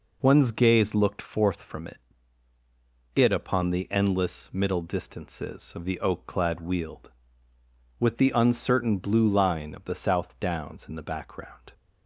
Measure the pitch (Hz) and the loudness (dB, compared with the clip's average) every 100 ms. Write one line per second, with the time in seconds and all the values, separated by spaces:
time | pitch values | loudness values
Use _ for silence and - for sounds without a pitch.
0 | _ _ 131 147 127 110 120 117 107 107 | _ _ 4 4 4 4 6 6 4 2
1 | 104 - - 107 104 - - - 82 - | 0 0 -10 0 0 0 -10 -12 -10 -16
2 | _ _ _ _ _ _ _ _ _ _ | _ _ _ _ _ _ _ _ _ _
3 | _ - 123 95 - 92 90 90 92 101 | _ 0 2 0 -2 -2 0 -2 -2 0
4 | 101 92 90 - - 95 98 90 85 95 | 0 0 -2 -6 -8 -4 -2 -2 -2 -6
5 | - 85 82 - 82 82 - 95 87 92 | -6 -14 -14 -10 -10 -10 -12 -8 -6 -2
6 | 101 87 - 98 85 82 85 90 80 73 | -2 -2 -4 -2 -2 -2 -4 -4 -4 -10
7 | - _ _ _ _ _ _ _ _ _ | -20 _ _ _ _ _ _ _ _ _
8 | 117 - 135 123 120 120 - 127 120 101 | -2 2 2 4 4 2 0 0 2 -2
9 | 101 110 110 101 95 82 76 80 - 87 | 0 2 4 4 2 0 -6 -12 -10 -4
10 | 104 90 87 - 92 82 73 80 - 80 | 0 0 -2 -6 -4 -4 -8 -14 -12 -10
11 | 76 78 - - - - - _ _ _ | -8 -8 -10 -16 -16 -20 -20 _ _ _